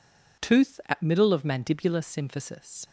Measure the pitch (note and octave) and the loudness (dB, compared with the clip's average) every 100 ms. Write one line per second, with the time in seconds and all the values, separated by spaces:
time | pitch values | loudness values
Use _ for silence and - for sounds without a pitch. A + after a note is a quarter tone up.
0 | _ _ _ _ - A#3+ C4+ - - - | _ _ _ _ 4 4 4 -2 -6 -2
1 | D#3 E3+ G#3+ E3+ D3 C3 A#2+ D3+ F#3 E3+ | 0 2 4 2 -2 -4 -2 -2 0 -2
2 | - - C#3 C#3+ - - - - - | -6 -8 -8 -8 -12 -16 -16 -18 -16